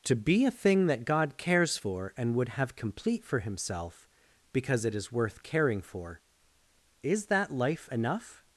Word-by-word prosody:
To 130 - +4
be 170 - +4
a 260 - +4
thing 195 -6 +4
that 135 -6 0
God 150 -1 +1
cares 175 -1 +3
for 95 - -5
and 120 -2 -1
would 125 -1 +1
have 130 0 -3
complete 220 - -3
for 140 - -1
himself, 85 -5 -7 0.5
because 130 -3 0
it 110 -2 -1
is 100 +1 -6
worth 115 -4 -2
caring 145 -11 +1
for 85 -1 -12 0.8
is 210 +1 0
that 195 -1 +2
life 135 +5 -1
enough? 125 - -3
130 Hz, 170 wpm, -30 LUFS, 110-175 Hz, 0.8 s, To